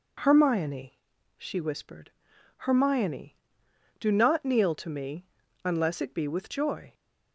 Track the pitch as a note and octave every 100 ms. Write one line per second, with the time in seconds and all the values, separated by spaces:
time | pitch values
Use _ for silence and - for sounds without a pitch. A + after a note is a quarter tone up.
0 | _ - C#4 D4 D4 A3 D3+ C#3 C3 _
1 | _ _ _ _ - F#3 D#3 D3 - D#3
2 | D#3 _ _ _ _ _ - B3+ C#4 C4+
3 | G3 B2+ C#3 _ _ _ _ _ _ _
4 | G#3+ G3+ A#3+ D#4+ C4+ B3 F#3+ D#3 E3+ D3
5 | C3+ D#3 _ _ _ _ F#3 E3+ D#3+ F3
6 | C4+ - D3 E3+ - - D4+ D#3+ C#3 _
7 | _ _ _